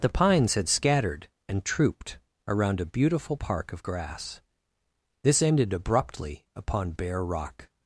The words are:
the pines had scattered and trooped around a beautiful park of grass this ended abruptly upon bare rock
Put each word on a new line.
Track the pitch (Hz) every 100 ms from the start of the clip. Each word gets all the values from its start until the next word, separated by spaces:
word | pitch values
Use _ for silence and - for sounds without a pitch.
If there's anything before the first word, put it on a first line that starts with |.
the | 127
pines | - 190 180 113
had | 107 85
scattered | - 143 143 104 73 - _ -
and | 98
trooped | - - 139 - - - _ _ -
around | 101 101 95
a | 82
beautiful | 120 151 165 -
park | 143 - 90 -
of | 90
grass | - 90 80 73 - - _ _ _ _ _ _ _ _ 139
this | 147
ended | 156 156 107
abruptly | 92 98 117 - - 76 - _
upon | - - 107 92
bare | 80 90 90
rock | 90 82 76 - - _